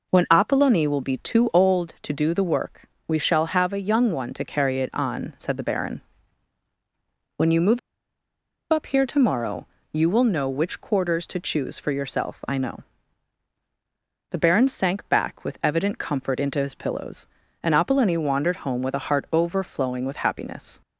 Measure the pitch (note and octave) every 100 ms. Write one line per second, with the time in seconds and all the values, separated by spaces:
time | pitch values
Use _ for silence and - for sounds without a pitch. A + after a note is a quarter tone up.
0 | _ F#3 E3+ E3+ G#3 C4+ C#4 F#3+ D3+ C#3+
1 | C3+ C3 - A3+ A#3 F3 F#3+ F3+ E3+ -
2 | - D3 D#3 F3 F#3 C#3+ - - - _
3 | - D#3+ - D#3 D#3+ F3+ F3+ G3+ F#3+ A3
4 | B3 D3 B2 - C#3+ - C3+ C3 C3 -
5 | C3+ A#2+ D#3 - - C3+ C3 A2+ - -
6 | - _ _ _ _ _ _ _ _ _
7 | _ _ _ - E3 E3 F3+ A#3+ _ _
8 | _ _ _ _ _ _ _ D#4 - C4+
9 | C4 D4 A#3 B2+ A2+ F#2 - _ _ D#3
10 | E3 G#3+ B3 D#3+ C3+ C3+ F3 - - G3+
11 | F3 E3+ - F#3 - D3+ C3 - - C#3
12 | C#3 B2+ - - - C3+ B2+ - - _
13 | _ _ _ _ _ _ _ _ _ _
14 | _ _ _ D#3+ E3+ F#3 C4 - F#3 G3
15 | - A#2+ - - D3 - D3+ D#3+ G3+ -
16 | - C#3 - C3 C#3+ C#3+ C#3 - C3 -
17 | A1 - - _ _ _ D#3+ D#3 F3 C#4
18 | G#3+ E3 D3+ C#3 D#3 F3 C#3 B2 C3 C#3
19 | - C#3+ - D#3+ E3+ F#3+ F#3+ - B2+ B2+
20 | C3 C#3+ A#2 - - - - - _